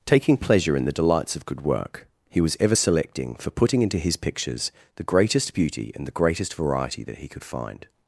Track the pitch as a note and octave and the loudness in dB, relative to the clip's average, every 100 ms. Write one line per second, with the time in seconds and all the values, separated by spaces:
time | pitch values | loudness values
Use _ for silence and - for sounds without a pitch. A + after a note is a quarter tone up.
0 | - C#3+ - C3+ - G#2 E2 C#2 C2 C#2+ | 6 4 6 2 4 2 4 0 0 0
1 | E2 E2 - - - B1+ C#2+ A#1 G1+ - | 2 2 0 -10 -10 -6 -2 -2 -4 -14
2 | - _ _ F2+ E2 - G#2+ A2 - E2 | -20 _ _ 0 0 2 2 2 2 2
3 | - - B1 A#1+ - - A#2 B2+ G#2+ F#2 | 0 -6 -8 -8 -8 0 2 4 2 0
4 | E2+ - D#2+ - - A#1+ - _ _ - | -2 -2 -4 -6 -8 -6 -8 _ _ -12
5 | F#2+ F#2 A2 C#3 - - D#2 - G#1+ - | 2 4 4 2 -2 0 0 -2 -10 -8
6 | C#2+ - E2 E2 F#2+ - D2+ C2+ C2 - | -10 0 0 2 -6 -4 -2 -2 -4 -8
7 | A1 A1+ C#2 - - C2 A1 G1+ - _ | -12 -12 -12 -14 -10 -8 -8 -12 -20 _